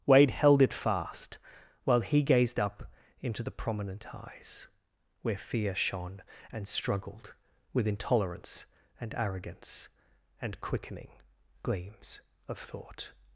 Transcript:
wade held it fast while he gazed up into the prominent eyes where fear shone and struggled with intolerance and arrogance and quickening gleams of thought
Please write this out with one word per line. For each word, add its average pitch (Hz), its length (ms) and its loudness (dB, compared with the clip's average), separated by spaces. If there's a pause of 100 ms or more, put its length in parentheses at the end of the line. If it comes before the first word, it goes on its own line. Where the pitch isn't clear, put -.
wade 139 260 10
held 143 300 6
it 131 120 6
fast - 640 -2 (460)
while 123 180 4
he 143 220 2
gazed 123 360 4
up - 320 -4 (280)
into 120 240 -4
the 110 80 -6
prominent 101 640 -6
eyes - 540 -8 (540)
where 107 160 0
fear 104 380 -2
shone 92 460 -4 (300)
and 104 160 -6
struggled - 680 -2 (380)
with 110 140 2
intolerance 101 800 0 (340)
and 110 160 -8
arrogance 95 760 -6 (520)
and 107 200 -6
quickening - 500 -6 (520)
gleams 98 580 -6 (260)
of 120 100 -6
thought - 560 -10 (220)